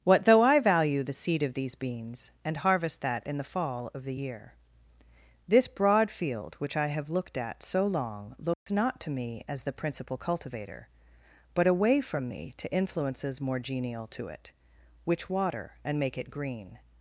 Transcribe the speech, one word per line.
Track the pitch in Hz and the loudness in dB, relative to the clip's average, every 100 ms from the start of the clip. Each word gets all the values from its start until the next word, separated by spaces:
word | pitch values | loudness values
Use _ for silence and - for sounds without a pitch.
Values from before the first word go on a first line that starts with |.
What | - 185 | 6 6
though | - 220 | 8 8
I | 240 294 | 8 6
value | 226 170 156 139 | 6 6 4 2
the | 135 | -2
seed | 135 - 165 | -4 0 2
of | 143 | 0
these | 135 131 | -2 -6
beans, | - 127 120 113 120 - _ | -4 -6 -6 -8 -10 -14 _
and | 156 151 | -6 0
harvest | 190 185 165 - | 2 2 0 -4
that | 135 120 - | -4 -4 -4
in | 143 | -6
the | |
fall | 135 185 156 123 120 | -4 -4 -4 -4 -8
of | 135 | -8
the | 135 | -8
year? | 131 135 113 - - _ _ _ _ - - - _ | -6 -6 -8 -14 -20 _ _ _ _ -20 -20 -20 _
This | - 226 247 | 6 6 6
broad | - 202 208 220 | 2 4 4 2
field | - 165 113 78 - | -2 -4 -4 -6 -8
which | 143 151 | -4 -2
I | 147 | -2
have | 147 147 | -2 -2
looked | 175 - 135 | -4 -4 -6
at | 117 - | -6 -8
so | - 185 | -2 0
long | 202 175 120 104 104 - | 2 0 -2 -6 -12 -6
looks | 156 170 - | -4 -4 -2
not | 202 240 - | 0 0 -2
to | 160 | -6
me | 135 120 117 | -4 -4 -8
as | - 139 | -8 -6
the | - | -6
principal | - 156 - - | -4 -6 -6 -8
cultivator, | 131 - 175 131 120 104 67 - _ _ _ _ _ _ | -6 -2 -4 -4 -10 -10 -14 -16 _ _ _ _ _ _
but | - 175 | 2 4
away | 180 214 285 | 4 4 4
from | 262 147 123 | 2 -4 -4
me | - 131 - | -6 -10 -10
to | - | -4
influences | 185 190 175 139 127 139 131 | 0 0 0 -2 -2 -6 -4
more | 135 131 | -4 -4
genial | 123 131 123 117 113 | -4 -4 -4 -6 -10
to | - 98 | -8 -10
it, | - - _ _ _ - _ | -10 -18 _ _ _ -20 _
which | - 170 - | -2 -2 -2
water | 190 190 120 87 - | -2 -2 -4 -10 -8
and | 151 147 | -4 0
make | 135 127 | -2 -4
it | 123 | -10
green. | 139 139 117 92 107 _ _ | -8 -8 -8 -12 -18 _ _